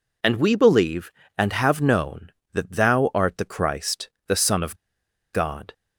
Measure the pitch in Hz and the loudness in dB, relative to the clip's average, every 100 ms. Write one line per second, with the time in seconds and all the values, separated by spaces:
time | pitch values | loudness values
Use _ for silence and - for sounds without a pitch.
0 | _ _ 113 117 185 226 240 127 82 82 | _ _ -2 0 0 4 6 6 2 -4
1 | - _ _ - 101 104 131 151 147 107 | -10 _ _ -4 -2 0 0 2 2 2
2 | 71 80 87 _ _ 95 90 92 110 123 | -2 -10 -20 _ _ -6 -6 0 2 2
3 | 135 101 92 - 98 - 82 71 - - | 0 0 -2 -2 -10 -2 -4 -2 -8 -10
4 | - _ - 95 - 98 80 - _ _ | -12 _ -6 -2 0 -2 -4 -10 _ _
5 | _ _ _ 95 78 73 - _ _ | _ _ _ -4 -4 -6 -16 _ _